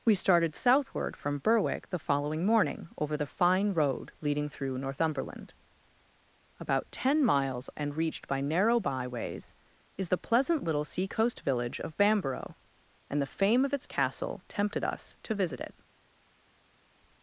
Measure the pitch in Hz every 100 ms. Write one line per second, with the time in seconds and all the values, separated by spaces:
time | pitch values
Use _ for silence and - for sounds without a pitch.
0 | - 202 - 170 165 - 240 269 - 151
1 | 139 - 147 147 214 226 151 139 - 175
2 | - 143 147 156 190 226 151 - 165 -
3 | 147 151 147 - 180 185 202 165 147 -
4 | 147 - 147 147 147 - 135 131 135 135
5 | 165 139 127 - - - _ _ _ _
6 | _ _ _ _ _ _ 147 135 - -
7 | 254 311 247 139 135 127 - - 147 147
8 | 165 - - 139 143 165 214 240 170 131
9 | 123 123 92 90 - _ _ _ _ -
10 | 185 180 - 233 269 320 165 147 151 -
11 | 190 - 233 - - 123 120 - 160 -
12 | 202 214 147 127 - - _ _ _ _
13 | _ 147 139 - 202 247 269 269 - -
14 | 131 - - - _ - 202 - - -
15 | - - - 202 175 147 - - _ _
16 | _ _ _ _ _ _ _ _ _ _
17 | _ _